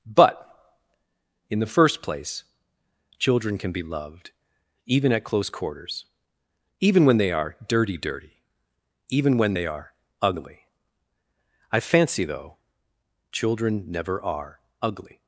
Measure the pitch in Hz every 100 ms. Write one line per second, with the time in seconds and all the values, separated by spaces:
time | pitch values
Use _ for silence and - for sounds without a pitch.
0 | 117 110 156 - - _ _ _ _ _
1 | _ _ _ _ _ 107 110 - 156 -
2 | - 76 73 - _ _ _ _ _ _
3 | _ _ - 123 107 101 95 87 82 78
4 | 76 82 - _ _ _ _ _ - 131
5 | 135 113 - 107 98 - 85 73 - -
6 | - _ _ _ _ _ _ _ 190 185
7 | 143 113 98 82 78 - - 117 110 85
8 | 82 69 - _ _ _ _ _ _ _
9 | - 135 139 123 107 92 85 76 - _
10 | _ _ 98 87 71 76 _ _ _ _
11 | _ _ _ _ _ _ _ 110 - 165
12 | 165 - 78 69 78 - _ _ _ _
13 | _ _ _ - 113 113 113 107 87 87
14 | 85 95 98 76 73 - _ _ 113 98
15 | 95 -